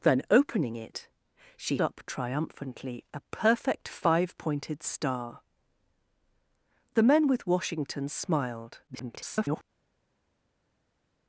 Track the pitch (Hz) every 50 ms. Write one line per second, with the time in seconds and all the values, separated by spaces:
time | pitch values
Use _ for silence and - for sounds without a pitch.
0 | - 160 135 131 - _ 202 262 285 - - 208 143 117 117 117 113 - _ -
1 | - _ _ _ _ _ _ _ - - _ - - - 147 123 156 160 - -
2 | - - - - 127 120 127 147 160 - - - 139 135 120 - - 131 120 120
3 | _ _ - 147 _ _ - - - 220 233 - - 214 214 _ _ - - -
4 | - 175 160 170 180 175 - - - 165 147 143 - - 151 - - - - -
5 | - 135 127 123 120 117 117 - _ _ _ _ _ _ _ _ _ _ _ _
6 | _ _ _ _ _ _ _ _ _ _ _ _ _ _ _ _ _ _ _ 233
7 | 220 247 285 320 311 269 262 240 - 180 175 180 - - 170 156 143 - - 147
8 | 139 143 - - - - 170 147 131 123 117 113 113 113 - - _ _ 135 -
9 | 127 120 - - - - - - - 143 151 - - _ _ _ _ _ _ _
10 | _ _ _ _ _ _ _ _ _ _ _ _ _ _ _ _ _ _ _ _
11 | _ _ _ _ _